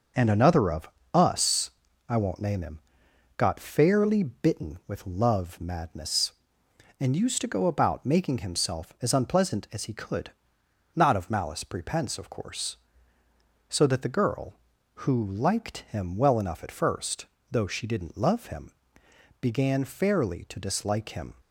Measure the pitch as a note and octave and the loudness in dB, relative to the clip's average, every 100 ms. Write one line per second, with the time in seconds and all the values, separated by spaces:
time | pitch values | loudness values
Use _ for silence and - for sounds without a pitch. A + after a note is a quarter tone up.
0 | _ - A#2 G#2 C#3 E3 F#2+ D#2 - _ | _ 2 4 8 6 6 2 -2 -8 _
1 | _ F3 D#3+ - - - - _ _ _ | _ 4 4 2 0 0 -4 _ _ _
2 | - A#2 G2 - G#2 G2 D#2 D#2 _ _ | -2 0 0 -2 -2 -2 -4 -10 _ _
3 | _ _ _ - G2+ - - - D#3+ G#3 | _ _ _ 0 0 0 -4 4 4 6
4 | G#3+ G#3+ D3+ - D#3 - D#2+ D#2+ - G2+ | 4 2 0 2 0 2 -6 -10 -10 -8
5 | G2 F2+ A#2+ G2+ F2 - F2 F2 E2 D#2 | -6 2 4 2 -2 -8 -8 -6 -8 -12
6 | D2 - - _ _ _ _ _ - _ | -4 -2 -2 _ _ _ _ _ -20 _
7 | C3 D3 B3 - B3+ F#3+ F#3 D3 A2 D#2 | 0 2 0 -2 -4 0 0 4 2 2
8 | A#2 E3+ F3 B2 F2+ F2 - E2 - - | 2 2 2 -4 -2 -2 -2 -4 -10 -8
9 | B2 C#3 A#2+ F3+ F#3+ G#2 - G#2+ - G#2+ | 0 2 4 2 2 -2 -6 -10 -10 -10
10 | - - - _ _ _ _ _ _ - | -6 -6 -6 _ _ _ _ _ _ 4
11 | D3+ G2+ - G#2+ D#2 - - F#2+ - E3 | 4 4 0 -2 -2 -8 -8 -8 -4 -4
12 | A#2 - - - - - - - _ _ | -4 -8 -10 -12 -12 -8 -10 -10 _ _
13 | _ _ _ _ _ _ _ - C#3+ C3 | _ _ _ _ _ _ _ 2 4 4
14 | C3 C3+ G3+ - B2+ - _ _ _ - | -2 0 0 -2 -12 -16 _ _ _ -6
15 | - B2 G2+ G2 D3 A3+ - - - G#2+ | 0 0 0 0 0 0 -4 -16 -8 -6
16 | F2+ F#2 C#3+ A#2 F#2+ D#2 - - D#3 F#2 | -4 2 2 4 -2 -6 -12 -2 -2 -2
17 | - - - _ _ A#2+ G2 - A2 A2+ | -6 -10 -12 _ _ -2 -2 -4 -6 -6
18 | E2 F#2 C3 A#3 - D2 C2+ _ _ _ | -6 0 0 0 -4 -12 -12 _ _ _
19 | _ _ _ _ B2 A2+ C3+ C3+ C3+ - | _ _ _ _ -2 2 2 0 -2 -2
20 | F#3+ G3+ A2 F2 - - G2 - G2+ G#2+ | 0 2 0 -4 -10 -10 -6 -4 -2 -2
21 | A2 F#2+ C2 - _ | -4 -10 -12 -16 _